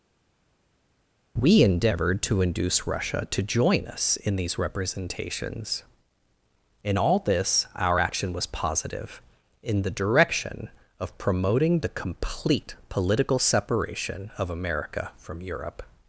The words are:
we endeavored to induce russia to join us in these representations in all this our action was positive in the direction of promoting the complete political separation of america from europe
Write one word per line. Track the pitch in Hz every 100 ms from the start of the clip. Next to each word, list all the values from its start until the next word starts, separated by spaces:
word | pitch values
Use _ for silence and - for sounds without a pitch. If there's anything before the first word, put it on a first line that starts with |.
| _ _ _ _ _ _ _ _ _ _ _ _ _ -
we | 131 214
endeavored | 110 87 110 - 85 95
to | - 98
induce | 90 87 87 - -
russia | 80 - 92 -
to | -
join | 101 117 143 196 -
us | - - -
in | 107 98
these | 85 -
representations | 85 98 92 - 90 - - - - 117 110 - - _ _ _ _ _ _ _ _ _
in | 104 98
all | 117 196
this | - 87 85 - - -
our | 90 90
action | 85 - 95
was | 87 -
positive | - 78 80 - - - - - _ _ _
in | - 101
the | 95
direction | - 98 127 165 - - - - - _ _
of | 92 -
promoting | - 92 95 117 160 170
the | 90
complete | - - 85 - - 156 131 - - -
political | - 92 117 135 131
separation | - 110 - 113 - - - 87 98 -
of | 90
america | 85 90 76 73 - 80 -
from | - 87
europe | 90 82 85 - - -